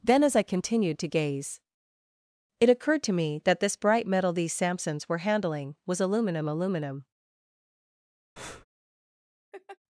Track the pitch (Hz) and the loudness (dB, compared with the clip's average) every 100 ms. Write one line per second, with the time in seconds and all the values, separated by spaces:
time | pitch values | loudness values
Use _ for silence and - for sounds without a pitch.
0 | - 269 294 233 196 185 - 233 190 151 | 4 4 4 2 0 -4 -2 0 0 -2
1 | 160 160 147 139 143 - _ _ _ _ | -2 -2 -2 -4 -8 -14 _ _ _ _
2 | _ _ _ _ _ _ 233 247 - 311 | _ _ _ _ _ _ 4 4 2 0
3 | - 180 156 151 - 180 202 - 208 226 | 0 0 -2 0 0 2 0 0 2 2
4 | - 190 185 175 165 - 180 180 - 147 | 2 0 2 0 -4 -2 -2 -2 -4 -6
5 | - 170 190 214 185 151 139 - - 180 | -4 -4 0 0 -2 -4 -8 -12 -6 -2
6 | 185 214 214 165 151 156 185 175 143 135 | 0 0 0 -2 -2 -2 -2 -2 -4 -8
7 | - _ _ _ _ _ _ _ _ _ | -14 _ _ _ _ _ _ _ _ _
8 | _ _ _ - - - _ _ _ _ | _ _ _ -18 -18 -18 _ _ _ _
9 | _ _ _ _ _ 392 - 392 _ | _ _ _ _ _ -20 -20 -20 _